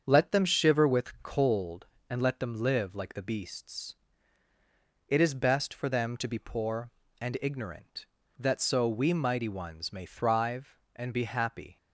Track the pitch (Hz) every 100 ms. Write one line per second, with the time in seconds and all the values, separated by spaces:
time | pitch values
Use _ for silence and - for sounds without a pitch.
0 | - 143 - 202 185 - 160 151 151 123
1 | - - - - 135 107 87 85 - _
2 | _ 123 127 - 123 110 120 131 98 98
3 | 95 - 95 110 90 - - - - -
4 | _ _ _ _ _ _ _ _ _ _
5 | _ 147 165 135 127 139 - - 139 123
6 | 117 120 - 113 - 117 110 113 120 _
7 | _ _ 123 123 143 135 101 82 - -
8 | - _ _ - 131 - - 131 117 110
9 | 143 175 131 123 113 95 85 80 - 98
10 | 87 - 117 113 117 123 139 _ _ -
11 | 123 120 113 123 117 - 80 - _